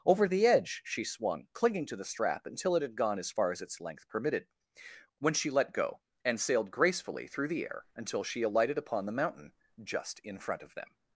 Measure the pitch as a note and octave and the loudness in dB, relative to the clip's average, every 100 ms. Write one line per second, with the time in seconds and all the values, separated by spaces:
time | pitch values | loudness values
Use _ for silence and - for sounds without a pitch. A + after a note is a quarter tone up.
0 | - F#3+ G3 F#3 A3+ G3+ F2+ - - - | 6 6 6 6 6 6 4 -10 -6 -6
1 | - - G#2 D#2 - - A#3+ G3 C#3+ G#2+ | -6 -2 -2 -2 -8 0 0 2 -4 -6
2 | F#2+ - G2+ - - - F#3 E3+ C#3 A2 | -8 -2 0 0 -6 -4 0 2 0 0
3 | A2+ G2+ F2 - F#2 F2+ F2+ - E2+ D#2 | 0 0 -2 0 0 0 -8 -10 -10 -10
4 | _ A2 C#3 A2 - _ _ - - - | _ -4 -2 -2 -6 _ _ -20 -20 -20
5 | _ _ C#3+ D#3 D#3 C3+ - - D2+ - | _ _ 0 0 2 2 2 0 -2 -4
6 | _ _ B2 A2+ - A#2+ G2+ A#2 E3+ F3+ | _ _ -4 -2 2 2 0 2 2 2
7 | - C2 A#1+ - D3 D#3+ - - - - | -8 -10 -8 -4 -4 -2 -4 -8 -12 -12
8 | A2 A2 F#2 B2 A2 G#2+ A#2+ D3 - A2 | -4 -4 -4 0 2 4 4 0 -2 -2
9 | G2 A#2 E3 - D2 _ _ - A2 - | -2 -2 -2 -4 -20 _ _ -18 -6 -6
10 | - - G#2+ F#2+ - F2+ C#2+ - - _ | -6 -12 -12 -8 -6 -6 -6 -12 -12 _
11 | _ | _